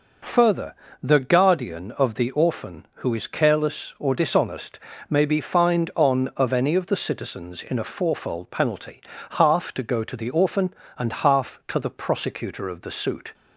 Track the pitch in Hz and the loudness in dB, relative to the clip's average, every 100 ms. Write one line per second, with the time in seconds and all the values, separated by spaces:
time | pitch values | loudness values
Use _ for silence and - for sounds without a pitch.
0 | _ _ - - 233 147 78 - - - | _ _ 0 4 4 2 -6 -12 -20 -10
1 | 131 147 131 175 190 165 107 82 95 - | 2 2 6 6 6 4 -2 -8 -10 0
2 | 131 110 123 147 165 - 98 80 - - | 0 2 -2 2 0 0 -12 -12 -18 -6
3 | 131 113 - - 151 151 151 - - - | -2 -2 -6 2 4 4 0 -4 -14 -4
4 | 143 127 165 180 110 80 - - - - | -2 0 2 2 0 -6 -12 -18 -20 -20
5 | - 147 147 151 - 175 175 170 165 - | -2 0 2 0 2 2 4 2 0 2
6 | 143 131 131 - 127 123 135 175 180 196 | 2 4 0 0 0 2 2 0 -2 -4
7 | - - - 98 87 90 - 123 107 - | -2 -6 -6 -10 -10 -12 -6 -4 -4 -4
8 | 175 147 - 85 92 - 131 98 - - | -2 -2 -4 -8 -8 -4 -2 -4 -12 -18
9 | - - - - 156 170 - - 117 120 | -20 -18 -14 2 4 4 -2 -8 -2 -2
10 | 113 113 113 156 185 202 185 _ - - | -4 -6 -4 0 0 0 -2 _ -20 -4
11 | 120 - 147 139 127 - - 147 123 - | -4 2 2 2 0 -14 -6 -4 -4 -8
12 | - 135 131 - 104 - 98 87 95 - | -4 -2 -4 -6 -8 -6 -8 -6 -10 -6
13 | - 73 - - _ | -4 -6 -12 -20 _